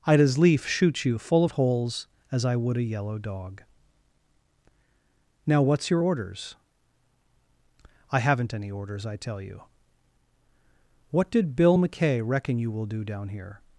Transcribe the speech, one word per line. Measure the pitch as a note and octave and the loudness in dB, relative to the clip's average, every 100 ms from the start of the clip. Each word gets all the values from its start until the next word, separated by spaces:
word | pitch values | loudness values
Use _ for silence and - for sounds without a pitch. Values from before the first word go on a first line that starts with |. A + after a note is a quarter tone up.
I'd | - D3+ | 4 4
as | C#3+ C3 | 6 6
lief | F3 D3 - | 6 4 0
shoot | - F3+ C3+ | 2 2 2
you | C3 A2+ | -2 -4
full | - E3 | 0 2
of | E3+ | 2
holes | - B2+ A#2+ A#2+ - - _ _ | 0 0 0 -2 -6 -14 _ _
as | B2 B2 | -2 0
I | A#2+ | 0
would | A#2+ B2 | -2 -2
a | |
yellow | A#2+ G#2+ G#2 G#2+ | -4 -4 -6 -8
dog. | G#2+ F#2+ F#2 F#2+ - _ _ _ _ _ _ _ _ _ _ _ _ _ _ _ _ _ - | -8 -10 -12 -16 -20 _ _ _ _ _ _ _ _ _ _ _ _ _ _ _ _ _ 0
Now | D3+ | 2
what's | C3+ D3 - | 4 2 0
your | E3+ | 0
orders?" | F3 D3+ F#2 F#2+ - - _ _ _ _ _ _ _ _ _ _ _ _ _ _ _ | 0 -2 -6 -12 -16 -20 _ _ _ _ _ _ _ _ _ _ _ _ _ _ _
"I | C3+ | 0
haven't | A#2+ C3 A#2+ | 2 0 -2
any | A2 G2+ | -6 -8
orders, | G2+ G2+ G2+ G#2+ | -10 -10 -10 -8
I | G#2 | -10
tell | - G2+ | -10 -10
you." | G2 F#2+ - _ _ _ _ _ _ _ _ _ _ _ _ _ _ | -10 -16 -20 _ _ _ _ _ _ _ _ _ _ _ _ _ _
"What | E3 F#3+ | -2 2
did | A#3 F3 B2+ | 2 0 4
Bill | E3+ | 6
McKay | F3+ F3+ - D#3+ B2 | 6 2 0 0 0
reckon | A2+ C3+ - A#2+ | 0 -2 -2 -2
you | A#2 | -2
will | A2 G#2+ | -4 -6
do | A2 | -6
down | G#2+ G2+ G2 | -6 -8 -8
here?" | G#2 F#2+ G2+ _ | -10 -14 -18 _